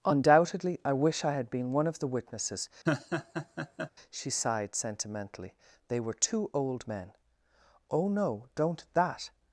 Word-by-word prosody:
"Undoubtedly." 170 +6 +6
"I 140 - +2
wish 155 +5 +3
I 150 -2 +2
had 130 -4 -3
been 125 0 -2
one 150 +2 +4
of 165 -1 -2
the 145 - -1
witnesses," 125 -3 -4 1.4
she - - -7
sighed 110 -3 0
sentimentally. 105 -2 -5 0.3
"They 120 -1 -1
were 115 -1 -3
two 220 -3 +2
old 135 -4 -2
men." 100 -4 -8 0.8
"Oh, 160 +6 +2
no! 190 - -1
Don't 160 +2 0
that." 175 +1 +1
140 Hz, 140 wpm, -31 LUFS, 115-165 Hz, 1.4 s, Undoubtedly